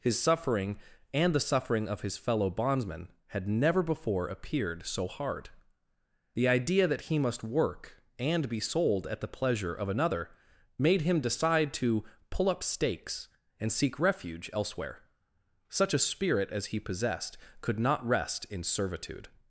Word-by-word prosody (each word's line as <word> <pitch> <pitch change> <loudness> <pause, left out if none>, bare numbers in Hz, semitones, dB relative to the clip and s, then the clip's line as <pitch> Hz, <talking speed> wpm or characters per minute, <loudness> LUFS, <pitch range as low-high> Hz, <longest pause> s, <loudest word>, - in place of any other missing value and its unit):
His 120 -4 +2
suffering, 125 -12 +2 0.3
and 165 +3 +4
the 145 0 +3
suffering 125 -6 +1
of 105 +1 -4
his 100 -1 -3
fellow 110 -5 +1
bondsmen 95 -5 -2 0.2
had 100 -2 -5
never 155 - +4
before 120 - -1
appeared 95 - -4
so 90 - -2
hard. - - -6 0.8
The 125 +2 +3
idea 170 +10 +5
that 150 - -2
he 155 -2 +2
must 120 -4 0
work, 110 - -1 0.2
and 155 +2 0
be 115 -2 -3
sold 110 - +1
at - - -6
the - - -4
pleasure 110 -10 -1
of 100 -2 -4
another, 95 - 0 0.5
made 165 +7 +5
him 165 0 +3
decide 155 +5 +3
to 115 -4 +1 0.3
"pull - - +2
up - - -1
stakes," - - -2 0.3
and 110 +1 -1
seek 140 +4 +1
refuge 90 - 0
elsewhere. 105 -2 -4 0.7
Such 195 0 +2
a - - +6
spirit 175 - +1
as 100 -1 -3
he 110 - -3
possessed 95 -4 -3 0.2
could - - -1
not 125 +2 +2
rest 120 -2 0
in 95 -4 -6
servitude. 95 -1 -3
120 Hz, 155 wpm, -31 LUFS, 100-150 Hz, 0.8 s, a